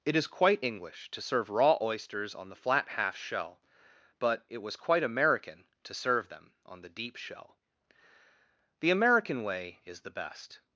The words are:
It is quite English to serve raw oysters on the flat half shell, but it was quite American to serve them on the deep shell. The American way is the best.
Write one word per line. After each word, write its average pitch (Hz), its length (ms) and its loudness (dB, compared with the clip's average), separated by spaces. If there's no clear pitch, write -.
It 151 120 0
is 156 100 2
quite 202 380 4
English 98 480 -8
to 107 100 -10
serve 113 280 0
raw 127 320 6
oysters 107 520 -4
on 95 160 -12
the 95 60 -14
flat 131 360 0
half 98 280 -4
shell, 87 420 -6
but 117 300 0
it 117 120 -10
was 101 180 -8
quite 170 260 2
American 123 640 0
to - 100 -14
serve 120 340 0
them 82 240 -18
on 90 160 -16
the 90 60 -16
deep 110 280 -10
shell. - 400 -14
The 160 100 4
American 202 520 4
way 92 440 -4
is 87 140 -12
the 95 100 -12
best. - 500 -12